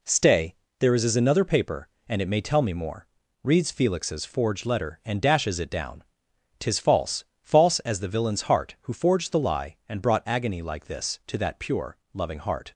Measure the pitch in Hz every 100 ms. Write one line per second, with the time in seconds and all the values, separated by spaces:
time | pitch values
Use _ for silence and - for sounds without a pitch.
0 | - - 160 92 80 _ _ _ 127 123
1 | 117 117 123 160 185 156 - 71 - _
2 | - 107 92 107 - 151 120 87 80 80
3 | _ _ _ _ 120 170 160 - 123 85
4 | - 78 - - 113 101 117 117 80 -
5 | - 101 135 147 110 85 80 90 69 -
6 | _ _ _ _ _ _ - 107 - 104
7 | - - - _ - 151 175 - 123 98
8 | 95 110 113 104 - 110 - - - 117
9 | 175 185 - 165 120 73 71 _ - 107
10 | 117 107 - 123 120 90 82 76 - 71
11 | - - - 101 92 - - 117 62 -
12 | _ 98 82 78 104 78 -